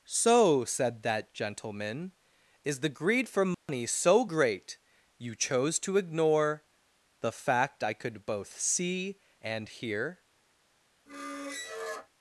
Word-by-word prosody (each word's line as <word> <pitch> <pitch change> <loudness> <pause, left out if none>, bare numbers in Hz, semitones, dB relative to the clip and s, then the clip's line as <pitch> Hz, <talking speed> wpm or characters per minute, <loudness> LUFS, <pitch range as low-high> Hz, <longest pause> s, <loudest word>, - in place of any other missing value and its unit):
So!" 215 - +6
said 115 -2 -1
that 110 -3 -2
gentleman,'' 105 - -7 0.5
is 145 -1 -3
the 155 - 0
greed 220 - +1
for 195 -1 +2
money 155 -9 -4
so 180 - +5
great 160 -9 0 0.4
you 120 -1 -10
chose 140 +9 +2
to 195 0 0
ignore 155 -4 +2 0.6
the - - -3
fact - - 0
I - - 0
could 110 -5 -9
both 100 -3 -7
see 185 +2 +1 0.2
and 110 -1 -5
hear?" 120 - -5
150 Hz, 115 wpm, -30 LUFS, 115-185 Hz, 0.6 s, So